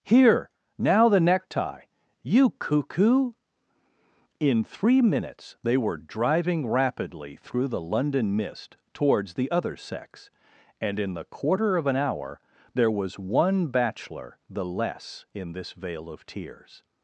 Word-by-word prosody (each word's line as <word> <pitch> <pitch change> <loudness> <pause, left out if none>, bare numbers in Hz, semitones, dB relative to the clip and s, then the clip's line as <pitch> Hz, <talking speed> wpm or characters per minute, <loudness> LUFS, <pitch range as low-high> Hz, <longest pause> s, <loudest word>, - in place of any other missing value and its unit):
Here! 245 +1 +6 0.3
Now 230 +2 +5
the 200 -3 +5
necktie, 185 +2 0 0.4
you 255 +1 +5
cuckoo!" 225 - +1 1.1
In 135 -8 +2
three 245 - +3
minutes 230 -5 -1
they 120 +2 +2
were 110 -9 -1
driving 150 - -1
rapidly 115 - -2
through 125 +2 -3
the 120 - -4
London 115 - -1
mist 105 -1 -6 0.2
towards 100 -11 +1
the 130 - -3
other 175 0 -1
sex, - - -13 0.5
and 105 -1 -3
in 95 -3 -3
the 80 -2 -9
quarter 190 +6 0
of 165 -4 -1
an 135 - +2
hour 130 - -3 0.3
there 115 -3 +3
was 100 -2 -4
one 175 - +1
bachelor 125 -3 -3
the 95 - -5
less 90 - -6
in 95 -4 -8
this 90 +1 -10
vale 85 -3 -9
of - - -14
tears. - - -13
130 Hz, 135 wpm, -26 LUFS, -, 1.1 s, Here